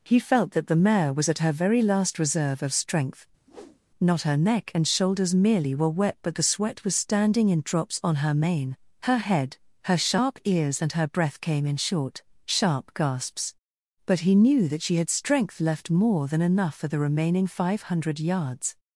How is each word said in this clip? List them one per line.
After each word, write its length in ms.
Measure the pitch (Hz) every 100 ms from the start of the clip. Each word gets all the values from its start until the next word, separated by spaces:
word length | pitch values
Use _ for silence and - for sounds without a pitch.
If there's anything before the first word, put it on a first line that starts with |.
He 160 | - 247
felt 320 | - 254 180
that 160 | 165 156
the 80 |
mare 380 | 165 196 214 147
was 160 | 139 151
at 80 | 151
her 120 | 160
very 300 | 151 185 240
last 360 | 214 196 185 -
reserve 460 | 151 165 143 135
of 100 | 143
strength; 540 | - - 165 135 - - _ _ - - _ _ _
not 220 | 175 170
her 140 | 156 143
neck 360 | 180 226 -
and 120 | 170 156
shoulders 460 | - 190 196 185
merely 400 | 185 202 214 139
were 160 | 135 160
wet, 280 | 160 202 -
but 140 | 175
the 80 | 165
sweat 400 | 156 - 214 -
was 140 | 196 -
standing 520 | - 208 214 226 214
in 140 | 170
drops 380 | - 175 - -
on 140 | 185 147
her 180 | 151
mane, 420 | 147 165 165 131 131 - _
her 160 | - 247
head, 380 | 196 175 131 - - _
her 120 | - 180
sharp 420 | - 185 262 -
ears, 380 | 208 175 147 139
and 100 | 151
her 140 | 165 156
breath 320 | - 156 -
came 240 | 170 147
in 120 | 143 143
short, 460 | - 175 131 - _ -
sharp 480 | - - 196 135 -
gasps. 600 | - 147 127 - - - _ _ _ _ _
But 160 | - 175
he 140 | 165
knew 320 | 196 233 285 160
that 140 | 151
she 140 | - 170
had 120 | 165
strength 520 | - - 285 190 -
left 300 | 160 156 -
more 360 | 170 233 180 139
than 140 | 156
enough 360 | 175 190 180
for 120 | - 151
the 120 | 151
remaining 460 | 147 151 160 185
five 380 | 185 - 180 208
hundred 360 | - 175 160 151
yards. 580 | 156 185 135 127 - - _